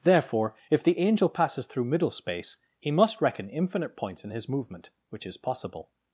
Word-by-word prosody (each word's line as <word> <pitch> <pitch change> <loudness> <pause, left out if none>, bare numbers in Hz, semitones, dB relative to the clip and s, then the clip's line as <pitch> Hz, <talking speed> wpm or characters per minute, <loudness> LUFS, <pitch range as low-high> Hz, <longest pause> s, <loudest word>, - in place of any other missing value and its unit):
Therefore 135 -11 +4
if 150 - +4
the 170 - +4
angel 195 -1 +4
passes 155 -7 0
through 125 - -3
middle 165 +6 +1
space, 85 -1 -3 0.2
he 145 - -3
must 220 +6 +5
reckon 100 -2 0
infinite 180 +2 -2
points 95 0 -7
in 105 - -10
his 115 0 -7
movement: 125 -10 -6 0.2
which - - -11
is - - -8
possible. - - -6
145 Hz, 185 wpm, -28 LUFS, 110-175 Hz, 0.2 s, must